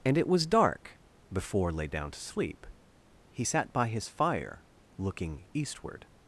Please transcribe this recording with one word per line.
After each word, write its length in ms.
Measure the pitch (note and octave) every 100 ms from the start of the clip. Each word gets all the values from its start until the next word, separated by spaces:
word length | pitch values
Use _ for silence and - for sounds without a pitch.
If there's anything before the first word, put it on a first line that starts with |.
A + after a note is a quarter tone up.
And 140 | C3 D3
it 100 | -
was 200 | F3+ D#3+
dark, 520 | A3 C#3+ - - - - - -
before 400 | F#2 - G2+ F2
lay 160 | D#2+ D#2
down 240 | D#2 D2
to 80 | -
sleep, 460 | - - - - - - - - _ - -
he 140 | -
sat 320 | A#2 D#3 -
by 140 | C3+ A#2
his 220 | A2 -
fire 560 | - D#3+ A2+ A1 - - - - -
looking 500 | F#2+ - E2+ D2+ F#2
eastward. 540 | D3 D3 - - - - -